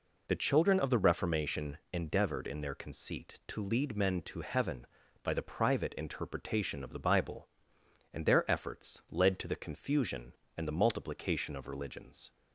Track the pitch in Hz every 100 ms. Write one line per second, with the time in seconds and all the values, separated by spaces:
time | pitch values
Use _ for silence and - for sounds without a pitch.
0 | _ _ - 92 - 143 170 190 131 123
1 | 90 85 87 80 73 - 76 76 _ 87
2 | 80 95 98 69 - 73 71 69 - -
3 | - 78 - - - - 98 117 139 104
4 | 98 92 - 87 - 127 101 64 62 _
5 | _ _ - 76 - - 117 131 80 -
6 | 78 - 82 78 - 107 98 73 65 65
7 | 90 98 - - - _ _ _ _ _
8 | _ - 80 139 - 85 - 57 - -
9 | _ 82 95 92 82 90 - 76 - 147
10 | 113 64 60 _ _ - 80 78 110 -
11 | 76 76 - 82 - 69 65 69 69 -
12 | 53 - - _ _